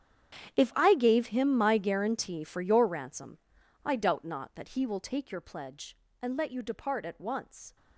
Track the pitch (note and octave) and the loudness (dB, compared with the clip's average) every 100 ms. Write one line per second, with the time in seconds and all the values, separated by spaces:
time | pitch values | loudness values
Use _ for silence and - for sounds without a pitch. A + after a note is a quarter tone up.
0 | _ _ _ - - - B3+ - F4 E4+ | _ _ _ -20 -2 2 2 4 6 6
1 | A#3 A#3 A#3 A3 C#4 B3+ G#3 A3 F#3+ G3 | 6 4 2 0 2 4 4 2 2 0
2 | G#3 A3+ - E3+ D#3 F3+ F3+ A3 A3+ E3 | 0 -2 -4 -6 -8 -8 2 4 4 0
3 | C3 - A#2+ - _ _ _ _ - B3+ | -8 -10 -12 -18 _ _ _ _ -4 0
4 | G3 D#3 E3 D3 C3 - - C4 C4 G3 | 2 0 -4 -8 -8 -12 -8 -4 -4 -4
5 | - C#4 - F3+ - E3+ C3+ D3 - _ | -4 -6 -6 -12 -10 -10 -10 -12 -18 _
6 | _ _ B3 C4 D#4 B3+ A3+ G#3+ - B3+ | _ _ -6 -4 -6 -6 -8 -8 -4 -4
7 | F#3 - F#3 C4 - - - _ _ | -6 -10 -8 -8 -8 -18 -20 _ _